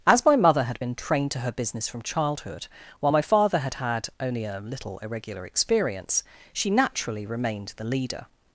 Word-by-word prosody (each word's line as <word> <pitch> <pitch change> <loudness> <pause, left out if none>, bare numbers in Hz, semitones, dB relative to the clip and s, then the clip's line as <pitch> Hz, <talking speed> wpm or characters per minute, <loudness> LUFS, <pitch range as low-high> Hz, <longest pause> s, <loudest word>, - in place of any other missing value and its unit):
As 245 0 +8
my 300 -1 +9
mother 165 - +6
had 120 -1 -6
been 125 -1 -4
trained 140 +1 0
to 130 - -5
her 125 0 -2
business 115 -2 -3
from 120 -1 -10
childhood, 150 +2 -3 0.3
while 145 0 +3
my 155 -1 +5
father 210 +1 +4
had 135 -3 -4
had 120 -4 -3
only 125 -4 -3
a 100 -2 -6
little 105 -3 -9
irregular 110 -3 -8
experience, 175 - +2 0.3
she 200 - 0
naturally 120 - +1
remained 110 -3 -4
the 110 - -10
leader. 130 +1 -3
125 Hz, 180 wpm, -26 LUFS, 110-150 Hz, 0.3 s, my